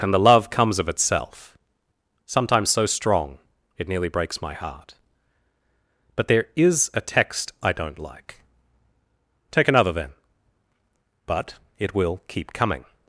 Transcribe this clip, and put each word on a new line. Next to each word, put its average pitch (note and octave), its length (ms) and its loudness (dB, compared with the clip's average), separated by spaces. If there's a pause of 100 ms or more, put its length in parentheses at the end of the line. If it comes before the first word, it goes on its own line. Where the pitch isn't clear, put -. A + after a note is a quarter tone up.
And F#2+ 100 -2
the F#2+ 80 2
love A2+ 300 6
comes G#2+ 300 0
of E2 100 -4
itself; - 640 -4 (680)
sometimes A#2+ 460 0
so G#2+ 160 2
strong, D#2+ 500 0 (400)
it E2 100 -6
nearly F2+ 220 -2
breaks E2+ 320 -4
my D2+ 140 -10
heart." D2 400 -12 (1200)
"But - 140 -4
there A2+ 280 2
is E3 380 2
a G#2+ 80 -2
text - 500 -2 (100)
I F#2+ 120 0
don't D2 240 -8
like." - 420 -16 (1120)
"Take D#3 160 2
another, A#2 240 4
then." D2+ 220 -8 (1120)
"But - 300 -6 (220)
it G2 160 -4
will F#2 340 -2
keep - 260 -8
coming." F2 320 -2 (240)